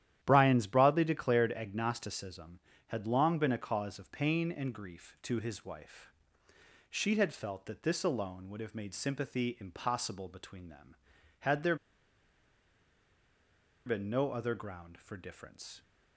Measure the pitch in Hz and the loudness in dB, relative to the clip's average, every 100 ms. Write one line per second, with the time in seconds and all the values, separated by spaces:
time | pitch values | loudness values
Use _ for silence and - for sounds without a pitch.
0 | _ _ - 139 135 123 101 131 139 156 | _ _ 6 8 10 6 4 6 8 6
1 | 160 156 - 120 113 113 107 101 117 117 | 2 0 2 4 4 0 -6 -2 -2 -2
2 | 104 - 95 90 82 87 _ _ _ 113 | -6 -8 -10 -12 -16 -18 _ _ _ -6
3 | 104 123 156 165 147 120 - 107 104 - | 0 4 4 4 2 2 0 -2 -2 -8
4 | 95 - 147 165 165 156 135 104 98 85 | -16 -2 0 0 -2 -4 -6 -6 -12 -12
5 | - - - 117 113 104 95 78 73 - | -20 -16 -4 -2 -2 -8 -10 -12 -14 -20
6 | - _ _ _ _ - - - _ - | -20 _ _ _ _ -20 -20 -20 _ -4
7 | 196 214 190 - 107 98 - 104 156 170 | 0 2 2 0 -8 -8 -10 -4 -2 0
8 | 185 120 95 92 92 104 110 110 104 - | 0 0 -4 -6 -12 -10 -8 -8 -8 -4
9 | 139 139 139 127 120 - 95 - 123 120 | -4 -2 -2 0 -2 -2 -12 -4 -2 0
10 | - 95 92 92 - 95 90 73 71 - | -4 -8 -10 -14 -16 -16 -16 -18 -20 -20
11 | _ _ _ _ 135 147 170 160 _ _ | _ _ _ _ 0 2 2 -2 _ _
12 | _ _ _ _ _ _ _ _ _ _ | _ _ _ _ _ _ _ _ _ _
13 | _ _ _ _ _ _ _ _ 123 107 | _ _ _ _ _ _ _ _ -4 -2
14 | 101 123 139 120 120 110 104 87 85 85 | 0 0 0 -2 -4 -4 -6 -10 -14 -18
15 | - 98 90 - - - - - _ _ | -14 -12 -12 -14 -18 -16 -16 -18 _ _
16 | _ | _